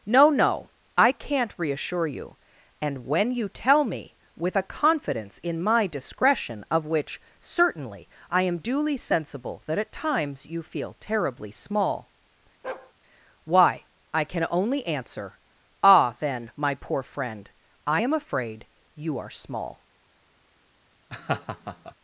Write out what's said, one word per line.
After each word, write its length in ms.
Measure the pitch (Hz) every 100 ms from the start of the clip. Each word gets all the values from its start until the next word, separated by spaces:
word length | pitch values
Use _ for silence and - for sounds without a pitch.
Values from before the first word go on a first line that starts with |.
No, 260 | - 247 294
no, 380 | 277 147 92 - _ _ -
I 140 | 220
can't 420 | - - 285 233 -
reassure 480 | 160 135 - 180 160
you; 280 | 107 69 - _ _ _ _
and 240 | 151 135
when 260 | 120 156 226
you 160 | 240 202
tell 360 | - 247 294
me 340 | 262 123 - _ _
with 200 | - 175
a 80 | 196
confidence 760 | - - 302 330 - 123 101 -
in 240 | 170 165
my 240 | 190 233
discretion 800 | 196 143 - - 269 277 - 107 -
of 160 | 165 156
which, 340 | 160 - - - _
certainly, 720 | - - 349 160 127 98 - - -
I 100 | 180
am 160 | 185 170
duly 400 | 180 277 302 285
sensible 640 | - 170 151 139 120 87 -
that 100 | 170
at 140 | 214
times 560 | - 311 240 143 139 -
you 160 | 165
feel 300 | 160 151 107
terribly 580 | - - 214 160 123 110
small, 640 | - - 208 175 123 - _ _ _ _ _ - - - _ _ _ _ _
why, 400 | - 180 160 120 _ _ _
I 100 | 160
can 220 | 151 175 165
only 340 | 175 214 277 175
answer, 520 | 147 120 - 98 - _ _ _ _
'Ah, 340 | 196 185 127 -
then, 320 | 147 127 117 -
my 180 | 147
poor 280 | 135 - 147
friend, 480 | 127 - 127 107 98 _ _ _ -
I 140 | 156
am 160 | 247
afraid 540 | 302 - 139 117 110 - _ _
you 240 | - 156 127
are 140 | 104
small. 500 | - - 120 69 - _ _ _ _ _ _ _ _ _ _ _ _ _ - - 117 - 104 - 95 - -